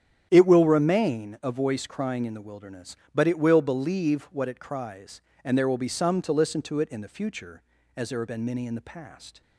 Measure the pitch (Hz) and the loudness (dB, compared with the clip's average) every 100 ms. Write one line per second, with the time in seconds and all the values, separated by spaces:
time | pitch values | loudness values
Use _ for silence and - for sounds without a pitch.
0 | _ _ _ 175 185 175 160 151 151 202 | _ _ _ 6 10 8 8 4 4 2
1 | 208 113 104 107 135 123 135 135 - - | 0 -4 -10 -10 -8 -4 -2 -2 -8 -8
2 | 131 123 117 110 104 104 98 95 - - | -6 -4 -6 -8 -14 -16 -16 -18 -20 -20
3 | _ - 156 165 156 165 143 131 143 190 | _ 0 2 4 6 6 4 -2 -2 -2
4 | 160 147 - 143 127 123 - 139 117 98 | 0 -2 -4 -6 -6 -8 -12 -10 -10 -14
5 | 98 - _ _ 139 131 131 127 127 - | -20 -20 _ _ -2 0 0 -2 -4 -2
6 | 175 185 - 147 156 160 - 147 156 107 | 0 0 0 0 0 -2 -6 -6 -4 -8
7 | 104 - 214 - 87 82 _ _ _ - | -14 -10 -10 -8 -18 -20 _ _ _ -10
8 | 117 120 117 113 120 123 120 117 - 170 | -8 -6 -6 -6 -6 -6 -6 -8 -10 -18
9 | 135 - - - _ | -18 -20 -20 -20 _